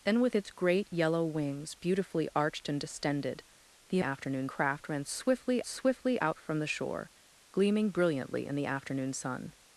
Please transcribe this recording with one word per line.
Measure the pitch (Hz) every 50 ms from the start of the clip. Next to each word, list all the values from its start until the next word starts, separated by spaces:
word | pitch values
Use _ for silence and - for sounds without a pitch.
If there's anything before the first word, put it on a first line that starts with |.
| -
Then | 202 214 240
with | 247 247 -
its | 208 196 -
great | - - 185 180 175 196 208 -
yellow | 175 165 160 160 165 165 165
wings | 160 151 160 147 143 139 143 151 - -
beautifully | - - 175 190 196 185 - - 165 156 - -
arched | 143 147 160 - - -
and | - 147 143
distended, | 151 151 - - - 151 143 143 135 131 - - - - - - - - - - - -
the | - 185
afternoon | 180 135 139 - - 139 135 131 131
craft | 135 - - 156 139 139 151 - -
ran | 156 143 143
swiftly | - - - - 254 262 - - - 254 240
swiftly | - - - - - 262 254 - - 254 254 -
out | 160 156 165 -
from | - - 156 156
the | 151
shore, | 147 - - 135 135 - - - - - - - - - - - -
gleaming | - 185 196 202 208 214 214 208
brilliantly | 170 175 175 170 151 131 131 - - 127 123
in | - 143
the | 143 143
afternoon | 127 135 139 - - 135 135 131 131
sun. | 135 - - 135 123 - - - - - - - -